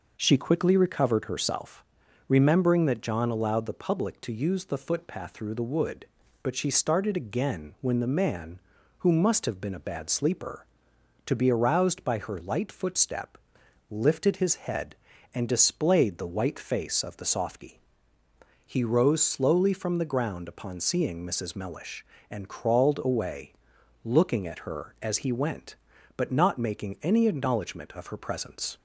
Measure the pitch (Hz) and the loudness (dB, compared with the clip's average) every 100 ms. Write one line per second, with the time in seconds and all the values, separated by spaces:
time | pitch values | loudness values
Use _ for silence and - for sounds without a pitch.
0 | _ - - 139 - 170 180 190 180 - | _ -4 4 4 4 2 4 4 4 2
1 | 127 110 - 87 - - - - _ _ | 2 2 -2 -4 -2 -4 -8 -18 _ _
2 | _ _ _ 135 139 175 170 175 160 113 | _ _ _ 4 6 4 4 4 2 0
3 | - 110 120 113 110 110 113 - - 190 | -2 0 0 0 0 0 -2 -8 -4 -2
4 | 101 - - 110 151 190 - 139 - 123 | -4 -6 -10 -4 -2 -2 -4 -8 -4 -6
5 | - 101 90 - 107 113 117 156 98 65 | -6 -12 -12 -8 -6 -4 -2 -2 -2 -4
6 | - _ _ _ 131 120 147 - - 170 | -18 _ _ _ -6 -2 0 0 2 0
7 | 208 185 113 120 139 92 76 - 127 123 | 0 -4 -4 -2 -2 -2 -10 -6 0 0
8 | 120 147 190 90 80 90 _ _ _ _ | 0 0 0 -2 -10 -16 _ _ _ _
9 | 180 165 208 220 - 95 101 90 98 82 | 2 4 4 2 -2 -4 -6 -6 -8 -8
10 | 78 - 147 180 - - _ _ _ _ | -4 0 0 0 -6 -12 _ _ _ _
11 | _ _ - 117 127 117 120 160 185 - | _ _ -4 2 4 4 4 4 2 0
12 | - 113 - 92 87 123 214 - 185 - | -2 -4 -4 -8 -4 -4 -4 -6 -4 0
13 | - - - - _ _ _ _ _ 107 | 0 -2 -8 -16 _ _ _ _ _ 2
14 | 127 160 202 - 180 - - 95 73 - | 2 4 0 0 -2 -2 -4 -6 -6 -14
15 | _ - _ 123 120 123 - - 156 185 | _ -20 _ -4 0 4 4 4 4 4
16 | 117 85 87 95 127 - - 113 78 - | 4 0 -6 0 -2 -2 -4 -4 -2 -4
17 | - - - 104 90 - - _ _ _ | -4 -6 -2 -2 -2 -8 -18 _ _ _
18 | _ _ _ _ - _ _ 135 117 120 | _ _ _ _ -20 _ _ -2 2 4
19 | 131 156 - - 131 175 196 185 175 175 | 4 4 0 2 2 4 2 0 -2 -2
20 | 160 131 117 87 85 - 98 90 - 175 | 0 -2 -2 -4 -10 -10 -12 -2 0 0
21 | 135 85 90 - 87 98 95 78 - - | -2 -4 -4 -4 -4 -8 -8 -10 -12 -14
22 | _ - _ 104 95 - 113 120 139 143 | _ -20 _ -12 -10 -4 2 4 4 2
23 | - 123 90 71 73 _ _ _ _ _ | -2 -2 -2 -6 -14 _ _ _ _ _
24 | 113 131 180 110 90 80 - 78 73 _ | 2 2 4 -2 -4 -10 -8 -8 -10 _
25 | 110 104 131 120 151 127 - - _ _ | -4 -2 -2 -2 -4 -6 -14 -20 _ _
26 | _ - 123 127 185 - 113 104 101 98 | _ -6 -2 4 2 2 -4 -4 -8 -4
27 | 156 226 226 156 131 117 87 85 76 87 | 0 2 2 0 0 0 -2 -10 -12 -12
28 | - 87 - 85 - - - - | -10 -10 -6 -6 -8 -8 -8 -6